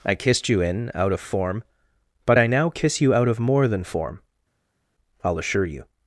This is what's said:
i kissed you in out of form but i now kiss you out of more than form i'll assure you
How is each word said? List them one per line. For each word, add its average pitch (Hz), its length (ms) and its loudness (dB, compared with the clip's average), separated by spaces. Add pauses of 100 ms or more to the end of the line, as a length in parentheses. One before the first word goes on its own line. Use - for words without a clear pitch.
i 101 120 0
kissed - 340 -2
you 104 120 2
in 92 340 -2
out 95 160 0
of 95 80 -2
form 95 440 -4 (640)
but 123 140 6
i 117 100 4
now 139 220 0
kiss - 320 -2
you 131 120 4
out 120 140 4
of 113 100 0
more 131 300 2
than 101 160 0
form 82 380 -6 (1000)
i'll 87 160 -2
assure 95 280 -2
you 73 180 -12 (220)